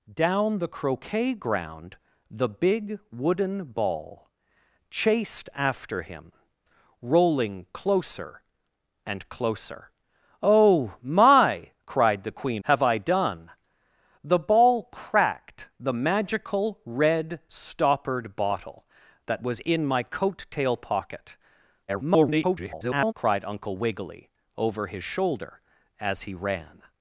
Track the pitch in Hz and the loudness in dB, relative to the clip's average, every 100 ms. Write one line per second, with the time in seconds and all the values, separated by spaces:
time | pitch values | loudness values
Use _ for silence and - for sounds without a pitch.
0 | - 104 165 196 214 208 170 - 139 127 | -14 -2 0 2 0 -2 -4 -4 -4 -4
1 | - 214 247 226 120 101 80 80 87 - | -4 -4 -2 -4 -2 -2 -4 -12 -14 -18
2 | _ _ _ 107 123 104 180 220 208 208 | _ _ _ -4 -4 0 0 0 -4 -10
3 | _ 117 147 185 190 196 151 113 104 80 | _ -4 -2 0 -2 -4 -8 -4 -2 -2
4 | 82 - _ _ _ _ _ _ _ - | -8 -20 _ _ _ _ _ _ _ -2
5 | 220 226 214 - - - 139 127 - 98 | 0 0 -2 -12 -14 -2 -2 -2 -8 -8
6 | 85 82 82 _ _ _ _ _ _ _ | -8 -14 -16 _ _ _ _ _ _ _
7 | 120 165 175 143 110 98 90 - 196 196 | 2 4 4 2 -2 -4 -14 -6 0 0
8 | - - 78 - _ _ _ _ _ _ | -2 -10 -12 -14 _ _ _ _ _ _
9 | - 98 - - 120 107 - - - _ | -10 -10 -10 -4 -2 -2 -8 -16 -18 _
10 | _ _ _ _ 180 214 214 175 110 - | _ _ _ _ 4 8 8 6 0 -8
11 | 123 175 240 277 170 92 82 _ - 135 | -2 6 8 8 6 0 -10 _ -4 4
12 | 113 104 104 - 139 110 - 139 127 113 | 4 4 -4 -6 -4 -2 2 2 4 2
13 | 127 185 156 85 82 - _ _ _ _ | 0 0 0 -4 -14 -20 _ _ _ _
14 | _ _ 143 175 175 214 247 240 - - | _ _ 0 0 4 6 6 4 -4 -18
15 | - 214 147 80 - - - _ 127 120 | 0 2 2 -2 -16 -20 -20 _ -4 0
16 | 143 202 196 220 - 202 214 196 - 117 | 0 0 0 -4 -2 -2 -2 -4 -10 2
17 | 151 165 160 170 _ - - - 147 143 | 2 2 -4 -12 _ -16 -16 0 2 2
18 | - 127 110 98 101 98 - - _ _ | 0 -6 -6 -2 -2 -2 -6 -18 _ _
19 | _ _ - 107 123 117 - 165 143 131 | _ _ -6 -4 -2 -4 -2 0 0 0
20 | - - 196 - - - 131 117 - 101 | -2 -2 -2 -2 -10 -2 -2 -2 -2 -4
21 | - - - - _ _ _ _ - 98 | -4 -18 -18 -20 _ _ _ _ -8 -6
22 | 143 170 156 156 185 185 90 80 117 139 | 2 4 4 2 0 -2 -6 -6 -2 0
23 | 220 - 117 101 92 104 104 95 117 104 | 0 0 0 0 -2 -6 -6 -2 -2 -2
24 | 87 87 _ _ _ - 113 107 98 98 | -10 -12 _ _ _ -4 -2 -2 -6 -8
25 | - - 190 120 76 - _ _ _ _ | -8 -4 -2 -4 -8 -16 _ _ _ _
26 | 104 98 - 92 98 92 78 - _ _ | -4 -4 -6 -6 -4 -4 -6 -20 _ _